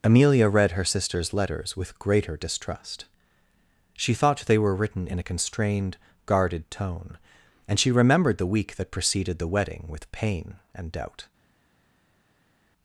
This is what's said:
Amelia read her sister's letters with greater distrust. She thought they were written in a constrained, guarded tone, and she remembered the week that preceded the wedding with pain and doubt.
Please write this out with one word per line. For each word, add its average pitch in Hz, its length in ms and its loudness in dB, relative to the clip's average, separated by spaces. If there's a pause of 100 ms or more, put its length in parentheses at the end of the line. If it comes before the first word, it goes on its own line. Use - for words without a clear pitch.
Amelia 120 460 6
read 101 220 4
her 90 140 -4
sister's - 460 -4
letters 92 460 -4
with 87 220 -8
greater 101 360 0
distrust. - 680 -10 (880)
She - 220 -2
thought 147 320 0
they 113 100 6
were 104 180 2
written 95 320 -4
in 90 140 -6
a 87 60 -4
constrained, 98 760 -4 (300)
guarded 90 420 0
tone, 85 480 -8 (500)
and 104 120 0
she 131 120 2
remembered 123 460 4
the 92 80 -2
week 101 300 -2
that - 160 -8
preceded 90 480 -2
the 85 80 -4
wedding 82 420 -2
with 78 220 -8
pain 101 460 -4 (180)
and 82 160 -10
doubt. - 360 -10 (1600)